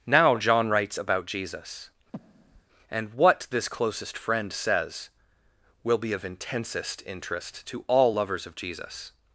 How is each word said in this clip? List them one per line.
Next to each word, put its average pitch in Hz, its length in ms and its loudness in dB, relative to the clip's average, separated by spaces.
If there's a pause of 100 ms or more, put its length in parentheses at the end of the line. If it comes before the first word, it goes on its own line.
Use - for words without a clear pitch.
Now 143 300 6
John 113 320 4
writes 104 280 2
about 95 300 0
Jesus. 87 640 -10 (1000)
And 110 220 -6
what 156 380 4
this 120 180 -2
closest - 480 -4
friend 110 340 -2
says - 580 -2 (760)
will 117 160 2
be 107 140 -2
of 98 120 -4
intensest - 840 -6
interest - 600 -8
to - 200 -10
all 127 280 6
lovers 98 340 -2
of 85 100 -16
Jesus. - 560 -12 (240)